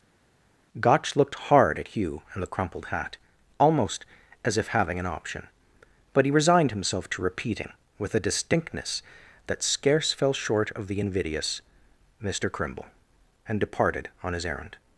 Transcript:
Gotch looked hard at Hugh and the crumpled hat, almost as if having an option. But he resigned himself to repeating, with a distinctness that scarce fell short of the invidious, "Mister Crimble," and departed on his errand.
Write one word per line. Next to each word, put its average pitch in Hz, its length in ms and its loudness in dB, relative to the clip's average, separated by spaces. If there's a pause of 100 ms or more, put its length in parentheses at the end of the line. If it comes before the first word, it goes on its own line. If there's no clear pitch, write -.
(760)
Gotch 123 380 4
looked 143 180 4
hard 113 440 6
at - 100 -8
Hugh 82 340 -4 (120)
and 95 80 -6
the 87 100 -6
crumpled - 340 -4
hat, 82 300 -6 (420)
almost 143 460 2 (400)
as 107 120 0
if 104 120 0
having 90 320 0
an 92 60 -4
option. - 420 -8 (640)
But 135 120 6
he 139 40 2
resigned 151 420 6
himself 92 380 -4
to - 120 -6
repeating, - 500 -4 (260)
with 98 160 -4
a 110 60 2
distinctness - 840 -2 (460)
that - 140 -4
scarce - 500 0
fell 135 220 0
short 107 380 0
of 101 160 -10
the 98 120 -4
invidious, 90 640 -2 (580)
"Mister 101 280 -4
Crimble," - 380 -6 (600)
and 110 120 -2
departed 90 520 -2 (120)
on 90 120 -4
his 85 100 -6
errand. 78 320 -8 (200)